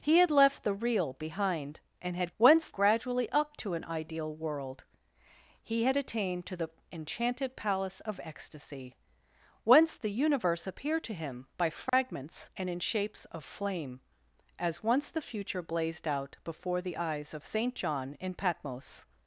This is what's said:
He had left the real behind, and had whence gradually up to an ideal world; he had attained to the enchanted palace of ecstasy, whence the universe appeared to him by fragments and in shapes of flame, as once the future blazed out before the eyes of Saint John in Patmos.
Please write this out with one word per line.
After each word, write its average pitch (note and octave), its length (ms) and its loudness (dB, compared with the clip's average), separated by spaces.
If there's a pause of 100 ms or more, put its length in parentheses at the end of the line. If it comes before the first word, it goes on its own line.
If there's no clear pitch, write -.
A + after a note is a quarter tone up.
He D#4 160 6
had F4 140 6
left C#4 320 6
the G3+ 100 2
real G3+ 400 0
behind, D#3+ 680 -2 (220)
and F3+ 140 -2
had F3 220 -2
whence D4+ 340 8
gradually A3+ 580 2
up D4 260 0
to G3 160 -4
an E3 140 -2
ideal D#3+ 480 -4
world; D3 500 -6 (800)
he A3+ 220 0
had C4 120 4
attained G3 480 -2
to F3 140 -8
the E3 100 -2 (240)
enchanted A#3+ 640 -4
palace F#3+ 460 -2
of F#3+ 200 -6
ecstasy, C#3+ 760 -12 (680)
whence D4+ 320 8
the G#3 160 -4
universe A3+ 540 2
appeared D#4 380 -4
to A3 100 -6
him C3+ 420 -8
by E3+ 140 2
fragments F3 840 -4
and F#3 140 -4
in F3 120 -4
shapes G#3 520 -4
of D#3 140 -10
flame, D#3+ 560 -6 (560)
as F3 260 -4
once B3 260 2
the D4+ 120 -2
future G3 400 -6
blazed E3 440 -2
out C#3 380 -2
before F3+ 380 -4
the F3 160 -6
eyes D#3 340 -4
of D3+ 140 -10
Saint A#3+ 280 -2
John C#3+ 460 -4
in F#3 140 -4
Patmos. C#3+ 720 -4 (220)